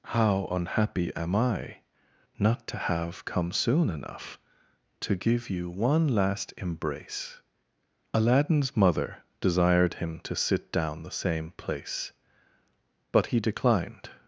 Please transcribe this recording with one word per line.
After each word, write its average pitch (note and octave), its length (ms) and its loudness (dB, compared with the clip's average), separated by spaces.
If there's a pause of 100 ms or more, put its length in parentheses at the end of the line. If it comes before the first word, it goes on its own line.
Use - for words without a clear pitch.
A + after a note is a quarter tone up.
how G#2+ 480 2
unhappy F2+ 640 0
am E2+ 200 -2
I, A2 420 0 (600)
not A2 300 2
to - 100 -8
have E2+ 480 -4
come F2 260 -2
soon C#3+ 380 2
enough B1+ 500 -8 (640)
to - 140 0
give A#2 340 0
you F2 200 -4
one C3 380 2
last G2 500 0
embrace." - 840 -6 (720)
Aladdin's C3+ 600 2
mother E2 480 2 (160)
desired F2+ 560 4
him E2 260 -6
to - 140 -8
sit - 360 -2
down D#2+ 320 -4
the E2 80 -12
same E2 460 -4
place, - 540 -8 (1040)
but G#2 140 4
he A#2 120 0
declined. G#2 720 0 (160)